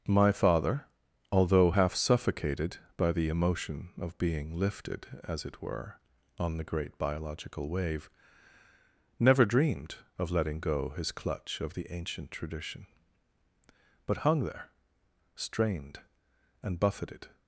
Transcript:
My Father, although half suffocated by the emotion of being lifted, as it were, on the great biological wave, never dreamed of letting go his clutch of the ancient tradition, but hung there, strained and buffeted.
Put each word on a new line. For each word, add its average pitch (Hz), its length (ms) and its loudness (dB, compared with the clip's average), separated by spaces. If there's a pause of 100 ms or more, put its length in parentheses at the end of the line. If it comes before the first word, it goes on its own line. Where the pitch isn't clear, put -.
My 101 240 6
Father, 90 560 2 (440)
although 92 400 8
half 92 240 4
suffocated 82 840 0 (180)
by 85 160 2
the 80 160 0
emotion 85 600 -2 (100)
of 85 180 -8
being 80 400 -2
lifted, - 500 -4 (180)
as 80 180 -6
it - 180 -12
were, 55 380 -8 (400)
on 85 160 -2
the 82 80 -4
great 78 340 -4
biological 76 680 -6
wave, 82 420 -4 (1080)
never 127 260 6
dreamed 113 500 0 (220)
of 85 140 -2
letting 80 300 0
go 73 300 -2
his 80 200 -6
clutch - 480 -8
of 78 140 -4
the - 180 -8
ancient 82 400 -8
tradition, 78 560 -10 (1160)
but - 180 -2
hung 151 220 2
there, - 240 -8 (680)
strained 85 640 -4 (640)
and 90 160 -2
buffeted. - 500 -2 (180)